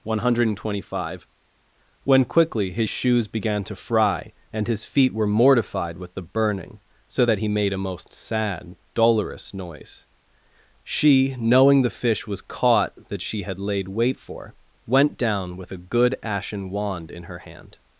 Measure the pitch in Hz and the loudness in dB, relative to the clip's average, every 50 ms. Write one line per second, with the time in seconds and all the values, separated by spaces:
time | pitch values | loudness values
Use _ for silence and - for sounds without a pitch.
0 | _ 110 110 107 107 123 120 117 120 110 104 95 - 110 104 101 87 - 101 95 | _ -2 -2 0 2 0 2 2 2 0 0 -2 -4 -4 -4 -4 -6 -6 -6 -6
1 | 87 80 87 90 - _ _ _ _ _ _ _ _ _ _ _ _ _ _ _ | -4 -6 -8 -10 -14 _ _ _ _ _ _ _ _ _ _ _ _ _ _ _
2 | _ - 131 135 127 127 - 165 165 165 - 113 101 92 85 110 113 104 - - | _ 4 4 4 4 4 2 2 2 2 0 -2 -2 -2 -2 -2 -2 -2 -2 -2
3 | - 127 123 120 113 - - 113 95 110 104 104 98 - 101 - - - 117 110 | 0 2 2 2 0 -2 -6 -4 -2 -2 -2 -2 -4 -6 -10 -12 -6 0 2 2
4 | 107 101 90 78 - - _ _ _ _ - 110 107 107 113 104 - - _ 143 | 4 2 0 -2 -6 -12 _ _ _ _ -4 -4 -2 0 -2 -4 -4 -2 _ 4
5 | 131 127 - 110 107 104 104 110 120 139 135 120 104 - - 98 87 85 85 85 | 4 4 2 0 0 2 4 6 6 6 6 4 2 0 -4 -4 -4 -4 -6 -8
6 | 92 87 _ 98 87 85 _ 110 110 107 101 95 85 - 110 110 _ _ _ _ | -10 -10 _ -12 -12 -6 _ 0 0 0 0 -4 -6 -12 -16 -20 _ _ _ _
7 | _ _ - - 123 113 110 98 107 104 104 104 104 98 98 95 95 92 92 82 | _ _ 0 2 2 2 2 0 0 0 2 2 2 0 0 -2 -2 -4 -6 -6
8 | - - - - - - 113 110 110 104 92 80 85 87 87 _ _ _ _ 113 | -10 -16 -16 -16 -8 -4 -2 -2 -2 -2 -4 -6 -10 -14 -16 _ _ _ _ 4
9 | 113 117 117 110 92 73 69 71 - - - 95 92 87 78 69 - - - - | 4 4 4 2 0 -2 -6 -10 -12 -10 -8 -8 -8 -8 -10 -12 -14 -16 -18 -18
10 | _ _ _ _ _ _ _ _ _ _ _ _ _ _ _ _ _ - - - | _ _ _ _ _ _ _ _ _ _ _ _ _ _ _ _ _ -8 -4 2
11 | 151 151 139 131 131 135 131 123 113 113 120 131 135 139 139 139 123 117 - - | 4 6 6 6 4 2 -2 -2 2 4 6 6 6 6 6 4 2 0 -2 -2
12 | - 120 107 - - 104 101 - - - - - - 123 120 107 92 - _ - | -2 0 0 -2 -2 -6 -8 -8 -8 -14 -6 0 2 4 4 4 2 -2 _ -16
13 | - _ 101 92 - - - 104 92 98 95 90 98 104 101 98 95 92 95 110 | -10 _ -8 -6 -6 -6 -6 -6 -6 -6 -6 -6 -4 -2 -2 -2 -4 -4 -2 0
14 | 117 127 120 _ - - 82 - 50 107 - _ _ _ _ _ _ 113 120 135 | 0 0 -2 _ -10 -14 -12 -12 -12 -14 -16 _ _ _ _ _ _ 0 2 4
15 | 143 147 - - 123 113 104 98 92 90 90 90 90 - 98 90 87 92 - 120 | 4 2 0 -2 -2 0 0 -2 -4 -6 -8 -10 -10 -10 -10 -12 -8 -2 2 2
16 | 123 123 120 - - 110 104 98 - - 110 101 95 92 92 101 104 104 95 85 | 2 2 0 -2 -6 -4 -4 -4 -4 -6 -6 -6 -6 -4 -4 -2 -2 -2 -4 -6
17 | 85 78 - 87 85 92 90 85 - 80 82 - 98 98 - _ _ _ _ | -8 -10 -12 -12 -10 -10 -12 -12 -12 -14 -16 -16 -18 -20 -20 _ _ _ _